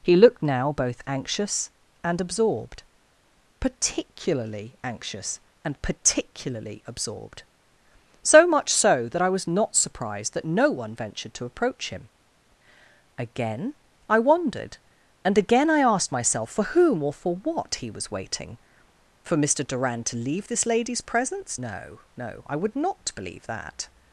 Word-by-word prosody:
He 175 - +6
looked 235 +8 +8
now 140 -2 0
both 125 -4 -4
anxious 140 +10 -2 0.3
and 170 +1 -1
absorbed, 190 +4 -2 0.8
particularly 130 - -3
anxious 125 -4 -7 0.2
and - - -6
particularly 110 -2 -1
absorbed; - - -8 0.8
so 310 +2 +11
much 300 -4 +2
so 125 - +5
that 175 - -2
I 185 - +4
was 190 -1 -2
not 200 +6 0
surprised 105 +1 +1
that - - -5
no 240 - +3
one 110 - -8
ventured 110 +1 -10
to 125 - -8
approach 240 - -4
him. - - -14 1.1
Again 120 - -6 0.3
I 215 - +6
wondered 290 +3 +2 0.5
and 195 +3 +2
again 240 - +5
I 310 -2 +5
asked 220 - +3
myself 115 -3 +1
for 215 - -1
whom 320 - +4
or 145 +1 -2
for 175 +4 -4
what 320 - -4
he - - -10
was - - -7
waiting. - - -7 0.7
For 170 - -1
Mister 145 0 +3
Durand 125 -3 -3
to 120 - -2
leave 145 - -5
this 235 -1 +1
lady's 235 +1 0
presence? 320 +12 -3
No, - - -11 0.2
no, - - -11
I - - -6
would 220 +4 -3
not 370 +7 -3
believe - - -12
that. - - -9
175 Hz, 145 wpm, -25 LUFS, -, 1.1 s, so